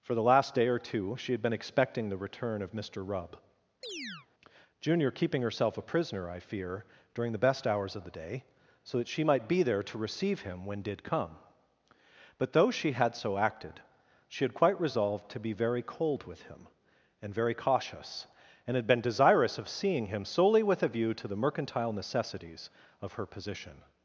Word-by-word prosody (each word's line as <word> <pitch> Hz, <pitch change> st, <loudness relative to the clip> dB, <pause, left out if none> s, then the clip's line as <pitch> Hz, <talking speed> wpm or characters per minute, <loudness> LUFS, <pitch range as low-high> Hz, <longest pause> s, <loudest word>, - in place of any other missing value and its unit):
For 120 Hz, -, -3 dB
the 115 Hz, -, +1 dB
last 135 Hz, +3 st, +6 dB
day 115 Hz, -, +5 dB
or 120 Hz, -1 st, +2 dB
two 105 Hz, -2 st, -4 dB
she 125 Hz, -, -5 dB
had 120 Hz, -3 st, 0 dB
been 120 Hz, 0 st, +1 dB
expecting 120 Hz, 0 st, 0 dB
the 95 Hz, -, -4 dB
return 105 Hz, +2 st, -5 dB
of 95 Hz, -, -11 dB
Mister 105 Hz, -2 st, -7 dB
Rubb, 95 Hz, -3 st, -6 dB, 1.4 s
junior 155 Hz, -5 st, +2 dB
keeping 155 Hz, -6 st, 0 dB
herself 115 Hz, -1 st, 0 dB
a -, -, -6 dB
prisoner, 105 Hz, -, -2 dB
I 90 Hz, 0 st, -10 dB
fear, 95 Hz, +1 st, -8 dB, 0.3 s
during 120 Hz, -1 st, -3 dB
the -, -, -3 dB
best 135 Hz, +3 st, +3 dB
hours 100 Hz, -3 st, 0 dB
of -, -, -11 dB
the -, -, -12 dB
day, -, -, -9 dB, 0.4 s
so -, -, -7 dB
that 120 Hz, -1 st, -1 dB
she 160 Hz, -, -2 dB
might 140 Hz, -7 st, +3 dB
be 180 Hz, +2 st, +5 dB
there 100 Hz, -, +1 dB
to 115 Hz, -, -10 dB
receive 150 Hz, -, -2 dB
him 90 Hz, -2 st, -10 dB
when 100 Hz, 0 st, -7 dB
did 100 Hz, -1 st, -7 dB
come; -, -, -2 dB, 1.0 s
but 130 Hz, -, -2 dB
though 165 Hz, +9 st, +7 dB
she 165 Hz, -, 0 dB
had 120 Hz, -2 st, +2 dB
so 110 Hz, -4 st, -3 dB
acted, 105 Hz, +1 st, -2 dB, 0.5 s
she 135 Hz, -, 0 dB
had 125 Hz, -, -6 dB
quite 180 Hz, +3 st, +5 dB
resolved 105 Hz, -9 st, 0 dB
to -, -, -8 dB
be 110 Hz, +1 st, -4 dB
very 115 Hz, +2 st, 0 dB
cold 145 Hz, +2 st, -2 dB
with -, -, -15 dB
him, -, -, -19 dB, 0.5 s
and 105 Hz, -1 st, -9 dB
very 115 Hz, +1 st, +1 dB
cautious, -, -, -1 dB, 0.4 s
and 125 Hz, +1 st, 0 dB
had 120 Hz, -, -3 dB
been 125 Hz, -2 st, +6 dB
desirous 120 Hz, -3 st, +6 dB
of -, -, -8 dB
seeing 180 Hz, -, 0 dB
him 105 Hz, 0 st, -5 dB
solely 205 Hz, -, +5 dB
with 195 Hz, -3 st, +2 dB
a -, -, +5 dB
view 115 Hz, -1 st, 0 dB
to -, -, -8 dB
the 100 Hz, -, -6 dB
mercantile 130 Hz, -2 st, -1 dB
necessities 85 Hz, -4 st, -5 dB, 0.3 s
of -, -, -9 dB
her -, -, -6 dB
position. -, -, -11 dB
115 Hz, 195 wpm, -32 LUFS, 105-135 Hz, 1.4 s, though